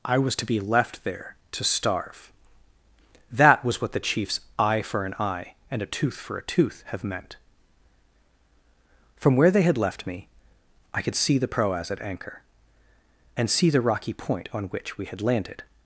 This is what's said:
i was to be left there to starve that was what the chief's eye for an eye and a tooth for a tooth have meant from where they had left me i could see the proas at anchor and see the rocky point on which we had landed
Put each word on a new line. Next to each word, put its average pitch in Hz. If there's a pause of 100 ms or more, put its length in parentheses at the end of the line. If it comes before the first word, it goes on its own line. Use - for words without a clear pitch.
i 127
was 135
to -
be 113
left 113
there 95 (160)
to -
starve - (1000)
that 135
was 123
what 123
the -
chief's - (160)
eye 110
for 101
an 95
eye 92 (160)
and 113
a 101
tooth -
for -
a 87
tooth -
have -
meant 92 (1800)
from 135
where 156
they 196
had 165
left 98
me 92 (680)
i -
could -
see -
the 123
proas 95
at 98
anchor - (920)
and 117
see -
the 143
rocky 113
point -
on 104
which -
we 98
had 95
landed 110 (220)